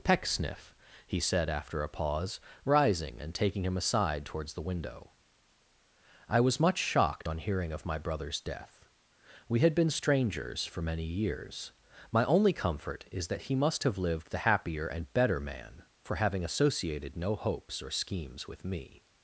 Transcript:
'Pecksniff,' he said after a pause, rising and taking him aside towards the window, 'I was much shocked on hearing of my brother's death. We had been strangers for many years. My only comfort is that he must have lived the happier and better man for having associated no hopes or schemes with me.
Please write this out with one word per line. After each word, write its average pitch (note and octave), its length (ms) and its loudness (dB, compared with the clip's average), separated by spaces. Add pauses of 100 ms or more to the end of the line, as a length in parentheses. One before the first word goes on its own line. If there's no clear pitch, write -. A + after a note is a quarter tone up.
'Pecksniff,' - 720 0 (300)
he - 140 -2
said E2+ 300 2
after D2+ 340 -4
a D2+ 60 -4
pause, D#2 500 -2 (260)
rising G2 540 4
and D2+ 160 -8
taking G2+ 300 0
him F#2 120 0
aside E2+ 480 0
towards D#2 280 -8
the - 80 -8
window, D#2+ 500 -6 (1200)
'I A#2 100 6
was B2+ 200 4
much F3+ 180 4
shocked F2 500 2
on D#2+ 120 -2
hearing F2+ 340 -2
of D2+ 140 -6
my D#2+ 120 -2
brother's D2 420 -4
death. - 480 -12 (600)
We A#2 120 2
had D#3 140 6
been E3 160 4
strangers G#2 760 0
for - 160 -6
many D#2+ 220 -2
years. F2+ 680 -4 (380)
My A2+ 140 4
only G3 280 4
comfort D2+ 580 -2
is E2+ 180 -4
that F2+ 140 -4
he - 120 -2
must C#3+ 300 0
have A2 140 2
lived E2 320 0
the F2+ 80 -4
happier E2 480 0
and E2 260 -6
better A#2 280 2
man C2 440 -10 (180)
for G2 140 -4
having G2 280 0
associated D2+ 720 0
no F2+ 200 0
hopes - 460 -4
or C2 100 -10
schemes D2 560 -6
with - 180 -12
me. F2 400 -8 (180)